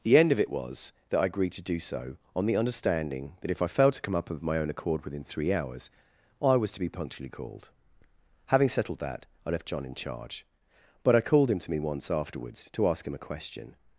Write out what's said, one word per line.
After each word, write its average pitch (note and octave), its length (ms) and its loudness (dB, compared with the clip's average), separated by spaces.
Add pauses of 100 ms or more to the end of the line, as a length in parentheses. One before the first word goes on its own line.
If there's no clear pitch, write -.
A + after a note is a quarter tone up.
The A#2 140 8
end E3 140 6
of A#2 80 2
it G#2 100 2
was, B1+ 440 -6 (160)
that F#2 100 2
I F2+ 80 4
agreed F#2 260 0
to - 80 -4
do F2 160 -2
so, B1+ 380 -6 (200)
on G2 120 0
the A2+ 80 2
understanding D#2+ 880 0
that E2 100 -4
if F2+ 100 -2
I F2 60 2
failed C#3 260 4
to - 80 -8
come G2 140 -4
up E2+ 160 -2
of D#2 100 -6
my D#2+ 160 0
own D#2 120 0
accord D#2 360 -2
within C#2+ 180 -8
three D#2+ 300 -2
hours, C2 380 -4 (500)
I C3 160 4
was A2 140 0
to - 80 -12
be F2+ 100 0
punctually D2 400 -8
called. G#1+ 400 -12 (800)
Having C3+ 220 6
settled G#2+ 300 -2
that, C2+ 280 -8 (180)
I - 40 -4
left E2 160 -2
John C#2+ 180 -4
in C2 120 -10
charge. A#1 500 -10 (580)
But A#2+ 120 8
I A2+ 60 6
called C#3 300 6
him F#2 80 2
to - 120 -6
me D#2+ 80 0
once D2 300 -4
afterwards, C2 640 -4
to G#2 160 2
ask E2 180 -2
him D2 80 -6
a - 120 -12
question. A#1+ 500 -10 (220)